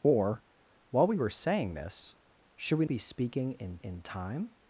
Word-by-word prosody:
Or, 110 -7 +5 0.5
while - - +7
we - - +2
were - - +1
saying 85 - +1
this, 70 - -5 0.4
should 155 - +1
we 160 - +6
be 145 -6 0
speaking 125 +4 0
in 90 -5 -10
in 90 0 -10
time? 125 - -6
115 Hz, 165 wpm, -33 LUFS, 90-145 Hz, 0.5 s, while